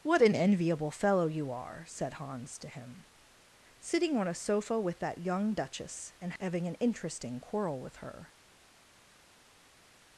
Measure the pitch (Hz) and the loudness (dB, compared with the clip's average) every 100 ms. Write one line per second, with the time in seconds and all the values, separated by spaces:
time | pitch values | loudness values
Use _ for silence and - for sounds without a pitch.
0 | 302 330 220 139 180 190 165 156 151 - | 4 8 8 8 6 6 4 2 -2 2
1 | 202 196 165 156 139 123 - - 165 - | 4 4 4 0 -4 -6 -8 -12 -14 -8
2 | 139 127 139 131 - - 151 - 123 123 | -6 -6 -10 -10 -10 -12 -14 -14 -16 -18
3 | - - - - - - - - - 339 | -20 -20 -20 -20 -20 -20 -20 -18 -2 0
4 | 330 262 180 170 - 208 - 226 185 175 | 2 2 0 -2 0 0 2 0 0 -2
5 | 165 - 175 180 214 202 131 - - - | -6 -4 -2 0 0 0 -4 -8 -12 -12
6 | - - 180 - 190 175 175 165 240 214 | -14 -10 -10 -6 -4 -2 -4 0 0 0
7 | 165 - 120 123 - 208 190 135 - - | -6 -8 -8 -8 -4 -2 -2 -4 -8 -12
8 | - - - - - - - - - - | -14 -14 -18 -20 -20 -20 -20 -20 -20 -20
9 | - - - - - - - - - - | -20 -20 -20 -20 -20 -20 -20 -20 -20 -20
10 | - | -20